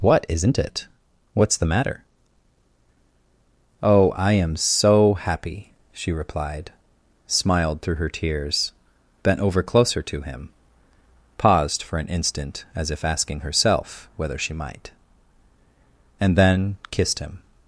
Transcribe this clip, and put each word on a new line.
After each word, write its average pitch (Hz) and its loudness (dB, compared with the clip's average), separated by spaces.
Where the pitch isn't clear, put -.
"What 107 4
isn't 85 2
it? - -4
What's 104 2
the - 0
matter?" 95 -2
"Oh, 101 6
I 98 0
am 85 2
so 104 4
happy!" 87 -6
she - -6
replied, 76 -8
smiled 85 0
through 87 -2
her 80 -4
tears, 76 -4
bent 95 0
over 95 2
closer 117 0
to 73 -8
him, 69 -12
paused 82 2
for - -6
an 76 -4
instant 78 -6
as 80 -4
if 76 -6
asking 78 -4
herself - -2
whether 78 -6
she - -6
might, 76 -12
and 95 2
then 95 4
kissed - -2
him. - -12